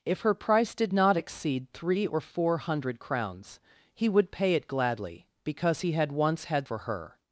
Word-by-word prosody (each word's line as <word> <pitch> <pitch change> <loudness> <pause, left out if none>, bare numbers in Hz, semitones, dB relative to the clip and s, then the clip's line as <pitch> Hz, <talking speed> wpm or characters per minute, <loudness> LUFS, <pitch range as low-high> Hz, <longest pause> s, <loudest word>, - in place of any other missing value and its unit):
If 180 - -1
her 215 -2 +4
price 215 +2 +3
did 225 -4 0
not 195 0 +6
exceed 135 -6 -3
three 185 +4 0
or 155 - -1
four 170 +2 0
hundred 145 -7 -3
crowns, 100 -6 -5 0.3
he 225 0 +1
would 205 -2 +4
pay 190 -2 +2
it 155 - -1
gladly, 115 -10 -3
because 160 +2 -1
he 180 -2 -1
had 155 -3 0
once 155 +2 +1
had 145 -5 -2
for 115 -4 -6
her." 85 -8 -7
160 Hz, 190 wpm, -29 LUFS, 130-185 Hz, 0.3 s, not